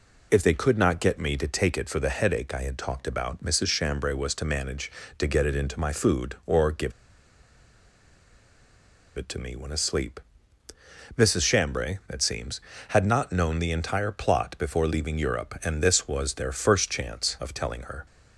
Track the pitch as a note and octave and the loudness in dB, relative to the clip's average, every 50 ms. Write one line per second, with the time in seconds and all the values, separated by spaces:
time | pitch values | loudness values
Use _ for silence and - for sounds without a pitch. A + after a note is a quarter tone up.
0 | _ _ - - - - - G#2 - F2+ - - - C3+ A#2 G#2+ G2 F2+ E2+ F2 | _ _ -20 -20 2 4 4 6 6 4 2 4 4 2 4 6 4 4 4 4
1 | - F#2+ - - E2 D2 C#2+ - - D2 - - G2+ F2 - - - - - D#2 | 2 2 2 2 -2 -2 -2 -2 -2 -2 0 2 2 2 2 -2 -6 -4 -4 -2
2 | C2+ C#2 C#2 - A2 G2+ - A#1+ C2 - C2+ C2 C2 C2+ C2 - - - C2+ C2+ | -2 -2 0 2 0 0 0 0 -4 -6 -6 -4 -4 -6 -6 -6 -6 -6 -6 -4
3 | - - B1+ B1+ B1 B1+ - - - F2 E2 - G2+ - - - E2+ D2+ C#2+ C#2+ | -6 -6 -4 -4 -4 -6 -8 -6 -4 -2 0 0 0 0 0 0 0 -2 -2 -2
4 | C#2 C#2+ C#2 C2+ C#2 C#2 - - E2 D#2 D2 C#2 C2 C2 B1+ C#2+ - - - - | -2 -2 -2 -2 -2 -4 -4 -4 -2 -2 -2 -2 -4 -6 -8 -8 -10 -10 -12 -16
5 | - - - - - C#2+ - D2 C#2 D2 C#2 C#2+ C#2 C2+ - - D#2 D2 C#2+ - | -18 -18 -6 -4 -2 2 2 2 2 2 0 0 -2 -2 -4 -4 -4 -4 -4 2
6 | - A2+ D2+ B1+ B1 C2+ - - _ - F2+ E2 D#2 D#2 D#2 - - B1+ - - | 2 2 2 2 -2 -6 -10 -12 _ 2 2 4 4 2 0 -2 -6 -6 -6 -10
7 | - - - - _ _ _ - - _ - - - - - - - - _ _ | -20 -20 -20 -20 _ _ _ -20 -20 _ -20 -20 -20 -20 -20 -20 -20 -20 _ _
8 | _ - - _ - _ - - _ _ _ _ - _ _ - _ - _ _ | _ -20 -20 _ -20 _ -20 -20 _ _ _ _ -20 _ _ -20 _ -20 _ _
9 | _ - _ C2 C2 - - - B1+ B1 B1 B1+ C#2+ C#2+ D2+ D2+ - - - D2+ | _ -12 _ -12 -10 -8 -8 -8 -8 -8 -10 -10 -8 -6 -4 -4 -2 0 0 -2
10 | B1+ A#1 - - - _ _ - _ _ _ _ _ - - _ - - - - | -2 -2 -8 -16 -20 _ _ -20 _ _ _ _ _ -20 -20 _ -20 -20 -20 -20
11 | - - - - A#2 G#2+ - F#2 - - - G#2 E2 C#2+ B1+ B1+ A1+ C#2+ F#2+ G2 | -20 -10 4 4 4 4 6 2 2 4 4 4 2 2 -2 -2 -2 -2 -4 -6
12 | - - - C2+ - - A#1+ A1 A1+ C2 - - - - - - - - - G#2 | -8 -12 -4 -2 -2 -2 -2 -4 -8 -10 -10 -12 -12 -18 -18 -18 -10 2 4 4
13 | F#2 G#2 A#2 C3+ - - - F2+ F2 D#2+ E2 E2 E2+ E2+ E2 E2 D#2+ - - G2 | 6 6 4 2 2 0 2 2 2 2 2 0 0 0 0 0 -2 0 -2 -2
14 | G#2 G#2 - - - - E2+ B1 A1+ - - - - D#2 - E2 D#2+ D#2+ D#2 D#2 | -2 -2 -4 -2 2 4 4 4 2 -2 -4 -4 -4 0 2 2 2 2 2 0
15 | D2+ D#2+ D#2 D#2 D#2 C2 B1 A#1 A1 - - - - E2+ D#2 D2+ E2 F2+ F2+ - | -2 -2 -2 0 0 0 -2 -2 -6 -8 -12 -6 -4 -2 -2 4 4 4 4 4
16 | - - D2 C#2 C#2 C2+ - - - C2 C2+ - - G#2+ G#2 G2 - - - - | 2 0 -4 -2 -2 -4 -4 -4 -4 -4 -4 2 6 6 6 6 4 -2 -2 -6
17 | B1 A1+ A1+ A#1 - - - - A#1+ - - - - A#1+ A#1 B1 B1 - - C2+ | -6 -8 -8 -4 -4 -4 -4 -6 -10 -10 -6 -4 -4 -4 -4 -6 -10 -12 -12 -14
18 | - _ _ - - - - | -14 _ _ -20 -20 -20 -20